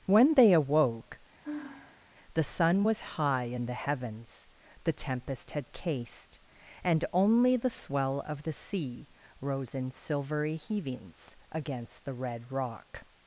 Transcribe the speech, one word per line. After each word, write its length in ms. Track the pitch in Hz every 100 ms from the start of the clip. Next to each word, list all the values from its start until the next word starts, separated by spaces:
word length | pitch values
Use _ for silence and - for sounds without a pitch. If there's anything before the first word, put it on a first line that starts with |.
| -
When 260 | 208 277
they 180 | 285 226
awoke, 680 | 170 135 151 131 113 - - - - 302 302 262 - - - - - -
the 100 | -
sun 440 | 156 - 165 190
was 340 | 208 220 - -
high 280 | 147 131 120
in 200 | 123 120
the 200 | 120 -
heavens, 600 | 139 123 107 113 - - - - -
the 80 | -
tempest 600 | - - 127 - 135 -
had 200 | 147 127
cased, 680 | - 175 135 120 - - - - - - -
and 200 | 180 160 -
only 440 | 180 202 233 254 254
the 140 | 247
swell 540 | - - 139 135 139 -
of 160 | 143
the 80 | 160
sea 560 | 151 - 196 135 120 - - - -
rose 320 | 139 135 131
in 160 | 135 127
silvery 720 | - - 143 139 151 151 160
heavings 760 | - 214 139 127 185 - - - -
against 540 | 160 143 127 117 - -
the 80 |
red 380 | 123 127 120 120
rock. 520 | 135 127 113 - - - _